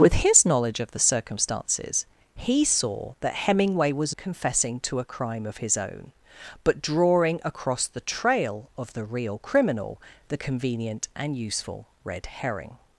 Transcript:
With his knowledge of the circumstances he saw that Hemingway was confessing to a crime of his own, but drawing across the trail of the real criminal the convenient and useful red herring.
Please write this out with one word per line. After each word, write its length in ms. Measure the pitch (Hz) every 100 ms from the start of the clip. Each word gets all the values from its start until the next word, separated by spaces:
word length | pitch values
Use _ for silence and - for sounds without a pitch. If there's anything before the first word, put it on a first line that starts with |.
With 120 | -
his 340 | - 381 440 185
knowledge 320 | 131 117 110
of 100 | 117
the 120 | -
circumstances 1000 | - 123 - 107 - 110 - - - - - _ _
he 320 | - - 277
saw 480 | 294 - 117 98 - -
that 140 | 131
Hemingway 560 | - - 196 196 180 147
was 240 | 139 151 -
confessing 640 | 190 175 135 - 123 123
to 200 | - 131
a 100 | 123
crime 340 | - 120 113
of 140 | 107 -
his 180 | 113 107
own, 360 | 95 - - _ _ - - -
but 160 | - 143
drawing 600 | - 151 175 175 165 170
across 420 | 156 - - 127 -
the 140 | 123
trail 720 | - - 233 262 127 104 131 -
of 160 | 123
the 100 | -
real 320 | 107 123 113 -
criminal 640 | - 277 226 113 104 110 - - _
the 100 | 147
convenient 680 | - 127 127 117 113 110 -
and 220 | - 147 135
useful 500 | 110 - - 101 104 _
red 200 | 107 90
herring. 540 | - - 131 101 - 120 _